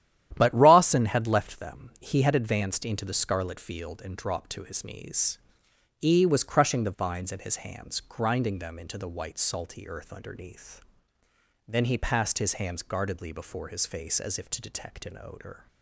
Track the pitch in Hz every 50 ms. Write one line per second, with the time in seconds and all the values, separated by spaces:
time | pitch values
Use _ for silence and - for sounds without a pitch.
0 | _ _ _ _ _ _ - - 117 123 - 117 139 151 165 180 170 - - 131
1 | 113 104 - 120 113 113 110 104 - - - - - 82 - - - - _ -
2 | - - - 139 131 143 143 139 117 107 113 104 101 95 - - - 113 110 98
3 | 104 95 90 - - - 98 95 92 90 87 - - - 87 82 85 82 85 -
4 | - 95 92 - - 101 90 - - - - - - - - - - - - -
5 | - - - - - - - _ _ _ _ _ _ _ _ _ _ _ _ _
6 | - 156 170 175 185 180 147 131 - - - 156 147 - - 127 113 101 92 -
7 | 95 90 87 90 95 95 98 92 - - - - - 95 92 - - - - -
8 | - - - - 113 110 120 127 120 110 98 90 85 82 82 82 82 82 - 104
9 | 98 90 85 87 80 80 - - 92 - - 90 85 - - - - - 85 82
10 | - - - 92 - - - - 92 87 - - - - - - - - _ _
11 | _ _ _ _ _ _ _ _ _ _ _ _ _ - 110 120 120 120 123 117
12 | - - 120 117 110 - - - - 95 - - 101 87 87 85 - _ - 95
13 | 98 98 92 85 - 82 78 80 80 - - 92 80 80 - - - - - 82
14 | 82 82 - - - - - - - - - - - - - - - - - -
15 | - - - 101 104 - - - - 101 - - - _ _ _